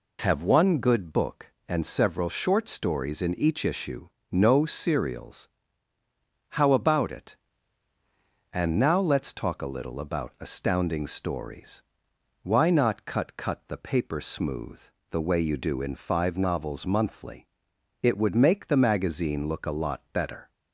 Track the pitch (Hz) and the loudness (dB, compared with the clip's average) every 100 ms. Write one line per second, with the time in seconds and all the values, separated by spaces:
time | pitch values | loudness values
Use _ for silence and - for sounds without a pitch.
0 | _ - 104 76 87 135 190 156 120 117 | _ -4 0 0 4 4 4 2 2 2
1 | 85 113 73 - - _ - 87 80 - | 2 0 -2 -4 -20 _ -2 -2 0 2
2 | 104 85 87 - - 202 - - 98 73 | 2 2 -2 -2 0 0 0 -4 -2 0
3 | 69 76 87 87 151 156 90 - - 62 | -2 -2 -2 2 0 0 -4 -4 -8 -10
4 | - _ _ 90 107 139 156 - 175 147 | -12 _ _ 4 6 4 2 -2 -2 0
5 | 73 60 57 - - _ _ _ _ _ | -2 -6 -12 -20 -20 _ _ _ _ _
6 | _ _ _ _ _ - 143 131 110 156 | _ _ _ _ _ 2 4 4 4 0
7 | 101 58 - - _ _ _ _ _ _ | -2 -6 -14 -20 _ _ _ _ _ _
8 | _ _ _ _ _ 90 85 85 135 180 | _ _ _ _ _ -2 0 2 2 2
9 | 185 139 - - 90 82 69 65 62 65 | 2 0 -2 -4 -4 -4 -6 -6 -8 -8
10 | 73 76 62 _ - - 110 90 90 78 | -6 -6 -6 _ -10 -4 0 2 0 -2
11 | 73 - 90 67 57 55 - - _ _ | -4 -6 -6 -6 -8 -14 -18 -20 _ _
12 | _ _ _ _ - 117 165 165 120 101 | _ _ _ _ 0 2 4 4 2 0
13 | - 110 - - - 87 _ - - 131 | -4 -4 -4 -6 -6 -6 _ -10 -2 -2
14 | - 78 - - 76 64 57 - - _ | 0 -6 -6 -4 -4 -4 -8 -14 -20 _
15 | _ 85 80 87 80 73 82 67 69 67 | _ -2 0 0 0 0 -2 -2 -4 -6
16 | - 85 90 87 95 85 76 71 92 104 | -2 0 0 0 0 0 -4 -6 -2 0
17 | 107 - 62 58 _ _ _ _ _ _ | 0 -4 -16 -16 _ _ _ _ _ _
18 | 120 104 107 98 143 202 - 139 120 104 | 0 2 2 6 6 4 2 2 4 2
19 | 90 82 80 73 76 78 82 76 78 67 | 0 -2 -2 -2 -2 -4 -4 -4 -4 -6
20 | _ 95 76 - - _ _ | _ -4 -4 -8 -18 _ _